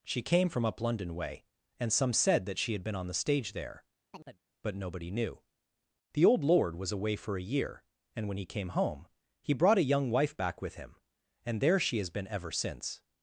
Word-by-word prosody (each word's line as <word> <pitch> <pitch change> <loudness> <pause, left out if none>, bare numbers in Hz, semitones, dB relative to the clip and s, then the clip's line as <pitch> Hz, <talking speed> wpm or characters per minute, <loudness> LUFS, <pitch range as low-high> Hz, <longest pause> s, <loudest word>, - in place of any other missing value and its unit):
"She 125 - -3
came 180 +5 +4
from 125 -7 -1
up 110 - -2
London 110 -7 -2
way, 85 +1 -7 0.3
and 115 -3 0
some 130 -2 +4
said 95 -4 +4
that 95 -2 -5
she 115 - 0
had 100 -4 -4
been 110 0 -4
on 90 -1 -4
the 90 - -7
stage 135 -6 0
there, - - -9 0.8
but 105 -2 -4
nobody 90 -3 -7
knew. 115 +3 -3 0.7
The 155 - +3
old 210 - +7
Lord 145 - +4
was 95 0 -4
away 105 +1 -1
for 100 -1 -5
a 90 - -5
year, 135 +9 -3 0.3
and 110 -2 -4
when 100 -1 -4
he 95 - -6
came 95 -1 -5
home - - -1 0.3
he - - +1
brought 185 - +6
a 145 -7 +3
young 140 -4 +2
wife 145 +4 +2
back 90 -2 -3
with - - -6
him, - - -14 0.4
and 115 -2 -3
there 175 +7 +5
she 120 -8 +1
has 95 -4 -3
been 95 +2 -6
ever 90 -6 -6
since. - - -3
110 Hz, 220 wpm, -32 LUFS, 95-140 Hz, 0.8 s, old